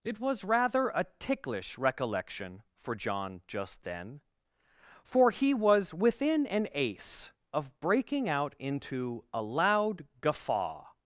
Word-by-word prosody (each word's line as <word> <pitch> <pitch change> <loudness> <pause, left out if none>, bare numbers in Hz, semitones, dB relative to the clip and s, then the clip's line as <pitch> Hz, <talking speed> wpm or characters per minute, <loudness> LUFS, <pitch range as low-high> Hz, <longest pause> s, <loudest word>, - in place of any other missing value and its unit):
It 220 0 -5
was 260 -4 -1
rather 245 +4 +3
a 180 - 0
ticklish 130 - -4
recollection 110 -6 -2
for 120 - -6
John 95 -2 -4
just 100 -3 -7
then, 95 +11 -9 0.8
for 255 -1 +7
he 275 +5 +2
was 205 -7 +5
within 275 - +3
an 210 0 0
ace 130 -9 -3 0.2
of 145 -1 -4
breaking 260 +4 +1
out 145 -4 0
into 130 -4 -5
a 115 - -2
loud 190 - +2
guffaw. 150 +2 -1
155 Hz, 125 wpm, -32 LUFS, -, 0.8 s, for